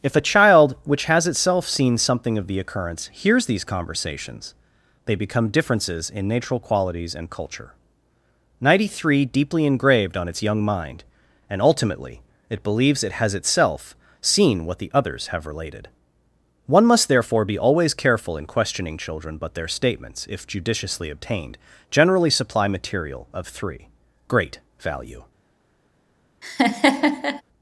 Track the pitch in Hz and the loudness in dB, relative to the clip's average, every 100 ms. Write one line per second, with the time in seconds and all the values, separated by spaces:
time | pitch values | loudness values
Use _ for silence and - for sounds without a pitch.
0 | 139 208 - 208 208 170 147 127 - 143 | 2 2 4 6 8 10 8 2 -2 -2
1 | - 165 170 143 185 180 - - 131 117 | 2 0 0 0 0 0 -2 0 2 2
2 | - 120 120 110 92 95 90 104 87 82 | 0 0 -2 -4 -4 -6 -6 -6 -6 -8
3 | - - 196 247 - 101 - 92 85 80 | -14 -2 2 2 2 -4 -4 -6 -6 -8
4 | - 71 - 57 - _ _ _ _ _ | -8 -10 -12 -14 -18 _ _ _ _ _
5 | - 98 - 123 110 147 - 113 - 82 | -4 -4 -2 -2 0 0 0 -2 -2 -6
6 | 82 104 98 120 - 123 - 104 92 87 | -8 -6 -4 -4 -4 -8 -2 -2 -2 -4
7 | 85 82 85 - 76 - 57 _ _ _ | -8 -10 -12 -10 -12 -12 -18 _ _ _
8 | _ _ _ _ _ _ 135 190 214 - | _ _ _ _ _ _ 2 4 2 -2
9 | 165 143 135 135 143 165 147 131 139 123 | 0 2 2 0 0 0 0 2 4 4
10 | 95 95 87 82 104 107 104 98 76 - | 2 -4 -6 -4 -2 0 0 -2 -6 -14
11 | - _ _ _ _ 95 131 160 110 - | -20 _ _ _ _ 2 2 4 -2 -4
12 | 65 58 _ _ _ 107 104 107 139 143 | -10 -16 _ _ _ -6 -2 2 2 2
13 | 107 - 110 98 - - 127 71 - - | -4 -2 -2 -2 -2 2 2 0 -14 -20
14 | _ _ - - 185 95 80 87 104 139 | _ _ -2 4 4 2 -4 -8 0 0
15 | 117 67 - 87 78 76 82 - - _ | 0 -8 -8 -8 -8 -10 -12 -14 -20 _
16 | _ _ _ _ _ _ - 160 233 240 | _ _ _ _ _ _ 4 6 8 4
17 | - 127 - 113 101 98 123 160 165 - | 6 2 4 0 0 0 2 2 2 0
18 | 135 113 - 78 78 - 110 - 87 78 | 0 0 -2 -8 -4 -2 -2 -4 -8 -8
19 | - 78 80 78 80 - 82 - 127 - | -10 -10 -10 -10 -10 -8 -8 -2 -2 -2
20 | 58 - - - - 101 98 110 98 - | -12 -16 -12 -12 -10 -8 -4 -6 -6 -8
21 | 80 71 - 104 65 53 _ - _ 139 | -10 -12 -8 -8 -8 -18 _ -20 _ 4
22 | 170 190 165 - 127 110 101 95 - 98 | 4 4 4 2 0 0 0 0 -4 -6
23 | 76 64 - 92 90 - 95 64 - _ | -6 -10 -12 -12 -12 -8 -8 -8 -20 _
24 | _ _ _ 120 87 - _ _ 87 67 | _ _ _ 0 0 -10 _ _ -8 -8
25 | 57 58 - _ _ _ _ _ _ _ | -10 -18 -20 _ _ _ _ _ _ _
26 | _ _ _ _ - - 233 - 285 269 | _ _ _ _ -16 0 0 4 2 4
27 | 294 294 285 - _ _ | 0 0 -6 -8 _ _